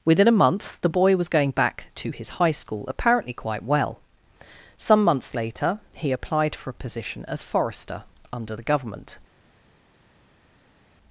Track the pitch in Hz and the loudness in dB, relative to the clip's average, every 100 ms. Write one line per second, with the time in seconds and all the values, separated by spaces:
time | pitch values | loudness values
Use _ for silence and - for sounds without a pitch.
0 | - 160 202 220 131 196 - - 170 180 | 4 6 6 6 6 4 -6 -2 -2 4
1 | 190 190 170 156 143 131 123 - - - | 4 4 2 2 2 2 0 -2 -12 -8
2 | 117 - 110 - 170 156 - 104 - - | -8 -6 -8 0 0 2 -2 -6 -6 -2
3 | 233 247 - - 110 107 110 147 110 110 | 0 0 -2 -8 -6 -6 0 0 0 -6
4 | _ _ _ _ - - - - - 214 | _ _ _ _ -20 -20 -20 0 4 6
5 | 202 135 - 127 113 - 151 208 _ - | 6 2 0 -4 -4 -2 -2 -4 _ -6
6 | 147 127 - 156 156 - - - 120 117 | -4 -4 -2 0 0 -4 -12 -10 -4 -4
7 | - 117 110 110 - 202 123 - - 90 | -4 -12 -6 -6 -2 -2 -2 -4 -6 -8
8 | - _ - 123 110 107 113 147 123 101 | -12 _ -12 -10 -8 -8 -2 -2 -2 -8
9 | 107 - - _ _ _ _ _ _ _ | -8 -8 -14 _ _ _ _ _ _ _
10 | _ _ _ _ _ _ _ _ _ _ | _ _ _ _ _ _ _ _ _ _
11 | _ | _